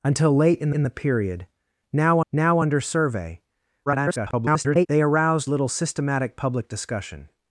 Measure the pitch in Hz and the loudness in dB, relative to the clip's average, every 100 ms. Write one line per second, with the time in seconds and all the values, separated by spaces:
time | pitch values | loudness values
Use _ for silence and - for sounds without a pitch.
0 | 139 139 156 139 160 175 151 147 143 - | 0 2 4 6 4 4 0 0 -2 -2
1 | 147 120 98 90 92 _ _ _ _ 143 | -2 0 -2 -6 -12 _ _ _ _ 0
2 | 160 170 160 147 165 170 156 143 - 165 | 2 2 0 0 2 2 2 0 -2 -2
3 | 151 110 82 85 _ _ _ _ 143 139 | -2 -2 -8 -12 _ _ _ _ -2 0
4 | 143 127 104 123 120 156 139 151 175 147 | 0 -2 -4 -2 0 0 2 2 2 2
5 | 151 156 160 160 139 143 131 - 165 - | 2 2 2 0 0 -2 -2 -2 -4 -4
6 | 143 139 131 - 135 123 - 107 - 110 | -2 -2 -4 -4 -4 -4 -6 -10 -6 -8
7 | - 76 69 _ _ | -8 -16 -18 _ _